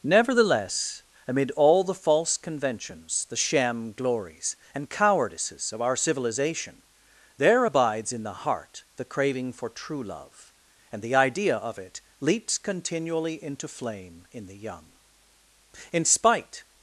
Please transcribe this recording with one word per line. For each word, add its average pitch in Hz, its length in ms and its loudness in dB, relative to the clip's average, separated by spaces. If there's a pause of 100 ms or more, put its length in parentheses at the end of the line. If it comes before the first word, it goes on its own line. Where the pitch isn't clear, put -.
Nevertheless, 190 1000 2 (240)
amid 131 240 0
all 156 320 6
the 180 100 -4
false 160 440 2
conventions, 117 920 -6
the 120 60 -10
sham 120 580 0
glories 110 600 -4 (180)
and 143 160 -8
cowardices 170 840 0
of 110 100 -8
our 127 140 2
civilization, 135 840 -2 (560)
there 226 280 6
abides 113 500 2
in 113 100 -8
the 101 200 -10
heart 95 420 -4 (100)
the 127 100 -8
craving 131 480 -2
for 120 160 -8
true 147 340 -10
love, 80 500 -14 (380)
and 107 120 -8
the 120 120 -2
idea 135 420 4
of 107 200 -8
it 92 240 -16 (200)
leaps 202 360 0
continually 165 840 -4
into 143 260 -10
flame 92 640 -10
in 110 160 -14
the 98 100 -18
young. 92 300 -12 (1040)
In 165 140 0
spite - 580 2 (200)